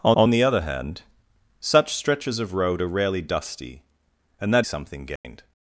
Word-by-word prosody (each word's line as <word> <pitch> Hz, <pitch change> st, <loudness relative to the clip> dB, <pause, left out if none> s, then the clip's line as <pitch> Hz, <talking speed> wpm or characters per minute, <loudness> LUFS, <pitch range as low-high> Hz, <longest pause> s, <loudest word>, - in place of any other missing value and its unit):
On 115 Hz, +1 st, +5 dB
on 110 Hz, +1 st, +6 dB
the 120 Hz, 0 st, +4 dB
other 130 Hz, -4 st, +3 dB
hand 75 Hz, 0 st, -8 dB, 0.6 s
such 155 Hz, 0 st, +3 dB
stretches 145 Hz, -5 st, -2 dB
of 110 Hz, -5 st, -5 dB
road 90 Hz, -1 st, -1 dB
are 90 Hz, -, -2 dB
rarely 95 Hz, 0 st, -1 dB
dusty, 70 Hz, -3 st, -7 dB, 0.6 s
and 105 Hz, +2 st, -2 dB
that 120 Hz, -2 st, +4 dB
something 70 Hz, -6 st, -9 dB
gained. -, -, -14 dB
100 Hz, 170 wpm, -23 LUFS, 80-120 Hz, 0.6 s, on